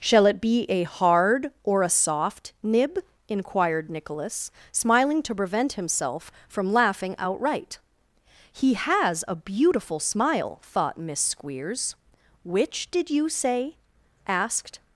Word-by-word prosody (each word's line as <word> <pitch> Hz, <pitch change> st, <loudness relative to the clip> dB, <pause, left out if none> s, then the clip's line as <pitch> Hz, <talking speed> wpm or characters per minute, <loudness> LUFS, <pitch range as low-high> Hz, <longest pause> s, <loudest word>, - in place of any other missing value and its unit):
'Shall 215 Hz, -4 st, +7 dB
it 205 Hz, +1 st, +4 dB
be 230 Hz, -1 st, +2 dB
a 185 Hz, -, 0 dB
hard 185 Hz, -, +3 dB
or 195 Hz, -2 st, +2 dB
a 175 Hz, -, +1 dB
soft 160 Hz, +2 st, +2 dB
nib?' 265 Hz, -, +1 dB, 0.3 s
inquired 180 Hz, -6 st, -1 dB
Nicholas, 155 Hz, +5 st, -6 dB, 0.2 s
smiling 260 Hz, +7 st, +4 dB
to 235 Hz, -6 st, -5 dB
prevent 210 Hz, +7 st, -1 dB
himself 165 Hz, -4 st, -2 dB, 0.2 s
from 200 Hz, -1 st, -2 dB
laughing 195 Hz, -5 st, +3 dB
outright. 195 Hz, +11 st, -3 dB, 0.7 s
'He 265 Hz, -2 st, +2 dB
HAS 300 Hz, -, +1 dB
a 190 Hz, -, -4 dB
beautiful 195 Hz, -, 0 dB
smile,' 225 Hz, -, 0 dB
thought -, -, -2 dB
Miss 160 Hz, -3 st, -6 dB
Squeers. 145 Hz, -, -2 dB, 0.5 s
'Which 190 Hz, -, -1 dB
did 345 Hz, -3 st, -2 dB
you 300 Hz, +2 st, +1 dB
say?' 260 Hz, -1 st, -1 dB, 0.5 s
asked -, -, -1 dB
205 Hz, 125 wpm, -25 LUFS, 175-260 Hz, 0.7 s, Shall